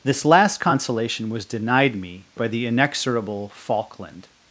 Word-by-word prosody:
This 140 +1 -1
last 200 +6 +6
consolation 115 -4 -1
was 110 -3 -7
denied 120 +4 +1
me 95 0 -12
by 115 - -2
the 115 +2 -4
inexorable 115 -5 -1
Falkland. - - -7
115 Hz, 135 wpm, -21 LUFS, 110-135 Hz, -, last